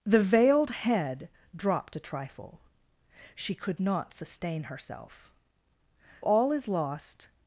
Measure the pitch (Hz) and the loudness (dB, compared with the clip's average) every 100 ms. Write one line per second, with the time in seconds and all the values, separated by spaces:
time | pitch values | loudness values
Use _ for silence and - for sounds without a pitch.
0 | 208 220 196 226 247 294 302 - 220 220 | 6 4 6 6 8 6 2 -2 0 0
1 | 143 131 147 _ _ 170 196 160 - - | -2 -6 -12 _ _ -4 -2 -2 -4 -14
2 | - 139 135 - - - _ _ _ _ | -10 -10 -10 -14 -16 -18 _ _ _ _
3 | _ _ - - - 190 - 175 190 185 | _ _ -20 -10 -8 -4 -4 -2 0 0
4 | - - 156 - 170 160 135 - - - | -4 -12 -12 -8 -6 -6 -8 -12 -12 -14
5 | - - - _ _ _ _ _ _ _ | -16 -20 -20 _ _ _ _ _ _ _
6 | _ - - 214 262 294 220 185 143 147 | _ -6 2 4 4 0 -2 -2 -2 -6
7 | - - - _ | -12 -18 -20 _